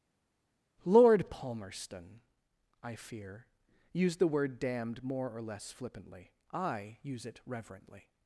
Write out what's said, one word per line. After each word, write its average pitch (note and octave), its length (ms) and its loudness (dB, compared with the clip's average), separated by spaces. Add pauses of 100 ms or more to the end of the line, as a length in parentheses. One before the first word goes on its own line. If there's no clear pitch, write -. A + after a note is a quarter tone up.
(840)
Lord A3 440 8
Palmerston, G2+ 920 -10 (600)
I A#2+ 140 -8
fear, G#2 520 -12 (440)
used F3 300 2
the F3 80 6
word C#3+ 320 0
"damned" A#2 420 -4
more C3 320 -6
or A#2 60 -8
less A2 320 -10
flippantly. F#2 640 -14 (200)
I A2+ 500 -6
use B2+ 220 -8
it A#2 220 -12
reverently. G2+ 640 -14 (160)